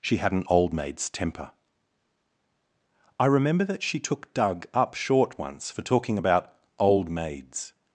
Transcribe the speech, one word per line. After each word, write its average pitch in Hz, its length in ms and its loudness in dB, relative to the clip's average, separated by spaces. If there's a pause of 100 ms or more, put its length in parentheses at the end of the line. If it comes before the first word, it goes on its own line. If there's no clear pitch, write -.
She - 160 0
had 101 140 0
an 95 180 0
old 87 240 4
maid's 71 360 -6
temper. - 420 -8 (1700)
I 127 80 4
remember 143 380 4
that 190 180 -6
she - 160 -4
took - 340 -6
Doug 98 400 -2
up 123 220 0
short - 420 2
once 71 340 -10
for - 120 -10
talking 120 340 0
about 90 380 2 (240)
"old 98 320 4
maids". 76 640 -8 (220)